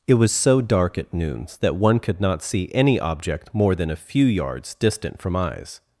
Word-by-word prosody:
It 130 - +7
was 115 -2 +4
so 130 +3 +5
dark 90 -6 +1
at - - -7
noons 80 -7 -6
that - - 0
one 110 +5 +4
could 90 - -4
not 95 -2 0
see 90 -4 -4
any 130 -1 +4
object 80 +2 -5
more 105 -3 +3
than 85 -3 -3
a - - -4
few 140 - +1
yards 65 - -2
distant - - -2
from 95 -1 -4
eyes. 90 -3 -5
95 Hz, 210 wpm, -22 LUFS, 85-115 Hz, -, It